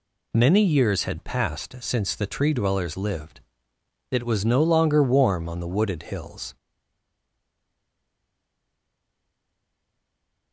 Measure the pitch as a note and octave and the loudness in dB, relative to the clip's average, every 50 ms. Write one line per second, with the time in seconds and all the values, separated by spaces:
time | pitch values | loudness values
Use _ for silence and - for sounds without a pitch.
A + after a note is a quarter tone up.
0 | _ _ _ _ _ _ - A#2+ A#2 C3+ F3+ G#3 G#3+ F#3 D3+ C#3 B2+ G#2+ G2+ - | _ _ _ _ _ _ 2 4 4 6 6 4 4 4 4 4 4 2 2 0
1 | - F#2 F2+ E2 _ - - B2+ A#2 E2 D2+ - - - - - - - - A#2 | -2 -4 -6 -6 _ -6 -4 -2 -2 -2 -4 -8 -10 -14 -14 -12 -6 -4 -2 -2
2 | G2 - - - G#2 - - - C#3+ D#3 D3+ B2+ G2+ G2 G2 G2 F2+ D#2+ D2+ F#2 | -2 -4 -4 -6 -6 -6 -2 -2 -2 0 0 0 0 0 0 0 -2 -4 -4 -4
3 | G2 G#2 F#2+ D#2+ D#2 D#2 _ - _ _ _ _ _ _ _ _ _ _ _ _ | -4 -4 -4 -4 -8 -12 _ -20 _ _ _ _ _ _ _ _ _ _ _ _
4 | _ _ - B2 A#2+ A#2 A2+ G2+ F#2+ A2+ A#2+ C3 D#3 E3+ E3 D#3+ D#3+ D#3 D3 D3+ | _ _ -4 -4 -2 -2 -2 0 2 2 2 2 2 4 4 2 2 4 4 2
5 | C#3+ B2 B2+ C#3 C3 G#2 F#2 E2+ E2 E2 E2+ F2 F2 E2+ F#2 G#2 A2 G2+ F2+ D2+ | 4 4 4 4 4 2 2 0 -2 -4 -4 -4 -4 -4 0 0 0 0 -2 -6
6 | - - G2+ F2 - - - - - - - _ _ _ _ _ _ _ _ _ | -6 -8 -8 -8 -8 -12 -12 -14 -14 -14 -14 _ _ _ _ _ _ _ _ _
7 | _ _ _ _ _ _ _ _ _ _ _ _ _ _ _ _ _ _ _ _ | _ _ _ _ _ _ _ _ _ _ _ _ _ _ _ _ _ _ _ _
8 | _ _ _ _ _ _ _ _ _ _ _ _ _ _ _ _ _ _ _ _ | _ _ _ _ _ _ _ _ _ _ _ _ _ _ _ _ _ _ _ _
9 | _ _ _ _ _ _ _ _ _ _ _ _ _ _ _ _ _ _ _ _ | _ _ _ _ _ _ _ _ _ _ _ _ _ _ _ _ _ _ _ _
10 | _ _ _ _ _ _ _ _ _ _ | _ _ _ _ _ _ _ _ _ _